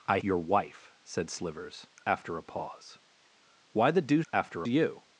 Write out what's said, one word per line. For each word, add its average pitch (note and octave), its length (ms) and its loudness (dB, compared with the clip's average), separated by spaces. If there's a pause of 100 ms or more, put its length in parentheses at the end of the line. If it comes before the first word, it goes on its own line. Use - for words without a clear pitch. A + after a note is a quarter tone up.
'I G2 160 2
your F#2+ 160 2
wife,' F2+ 540 -2 (100)
said - 280 -6
Slivers, D2+ 580 -10 (180)
after F2+ 320 -2
a D#2+ 60 -8
pause. - 560 -12 (720)
'Why A#2+ 220 4
the F3+ 80 4
deuce D3 300 2
after F#2 360 -2
you? C3 380 0 (140)